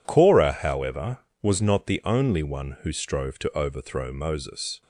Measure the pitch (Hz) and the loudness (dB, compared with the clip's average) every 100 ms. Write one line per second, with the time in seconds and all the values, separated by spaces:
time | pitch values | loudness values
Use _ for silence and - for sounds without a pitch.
0 | - - 185 139 73 - 78 69 65 67 | 2 6 8 8 4 0 -4 -2 -4 -6
1 | 92 123 _ _ 104 101 107 101 - 95 | -8 -8 _ _ -2 0 2 2 0 -4
2 | - 120 135 85 73 69 69 67 - - | 0 0 2 0 -2 -6 -8 -8 -6 -6
3 | - 71 67 - - - 73 67 - 67 | -6 -4 -4 -4 -6 -2 -4 -6 -8 -8
4 | 64 67 78 78 65 - - - | -6 -6 -4 -4 -8 -12 -12 -12